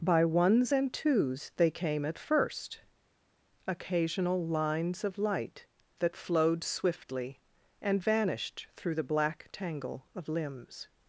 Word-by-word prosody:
By 165 -2 +6
ones 190 - +5
and 270 -1 +2
twos 145 - +1
they 170 -2 +6
came 150 -3 -2
at 155 - -3
first, 305 0 0 0.9
occasional 180 0 0
lines 165 +3 0
of 200 -2 -3
light 215 - -2 0.4
that 170 -1 +1
flowed 165 -1 +2
swiftly 130 -9 -2 0.4
and 200 -3 +1
vanished 220 0 0
through 165 -3 -3
the 160 - 0
black 155 +3 0
tangle 150 -8 -6
of 175 -5 -9
limbs. 145 -6 -5
170 Hz, 125 wpm, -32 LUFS, 155-190 Hz, 0.9 s, By